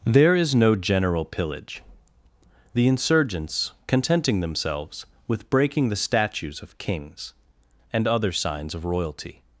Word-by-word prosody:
There 140 +10 +7
is 165 -6 +2
no 110 -2 +6
general 90 -4 0
pillage, - - -7 0.9
the 120 +1 +3
insurgents 130 - +1
contenting 130 - +2
themselves 80 -3 -5 0.2
with 110 -2 -4
breaking 140 0 +2
the 105 - -2
statues 95 -6 -1
of - - -20
kings 75 0 -7 0.6
and 115 -1 +1
other 115 -4 +1
signs 75 -2 -3
of 85 -1 -9
royalty. 85 -7 -5
105 Hz, 125 wpm, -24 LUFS, 85-130 Hz, 0.9 s, There